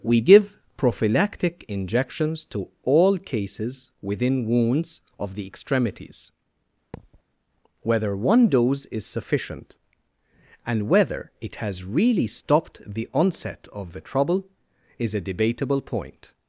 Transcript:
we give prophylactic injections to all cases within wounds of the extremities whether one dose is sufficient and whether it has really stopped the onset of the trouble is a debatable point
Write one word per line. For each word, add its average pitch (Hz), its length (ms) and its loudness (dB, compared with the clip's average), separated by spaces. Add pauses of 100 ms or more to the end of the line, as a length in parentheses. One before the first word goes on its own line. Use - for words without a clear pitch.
we 117 160 4
give 196 380 8 (200)
prophylactic 139 880 0
injections 117 800 -4
to - 240 -8 (120)
all 175 380 4
cases 113 720 -6 (100)
within 120 460 -2
wounds 120 540 0 (180)
of 98 160 -8
the 98 100 -8
extremities - 840 -6 (1500)
whether 107 340 0
one 196 320 4
dose 139 380 2
is 110 200 -8
sufficient - 680 -6 (920)
and 110 240 -2
whether 135 520 2
it - 160 -10
has 95 260 -6
really 147 460 0
stopped - 580 -2
the 107 260 -8
onset 151 600 -2
of 95 180 -10
the 92 100 -12
trouble 165 460 -2 (500)
is 110 160 -2
a 107 80 -2
debatable 113 600 -2
point - 540 -10 (140)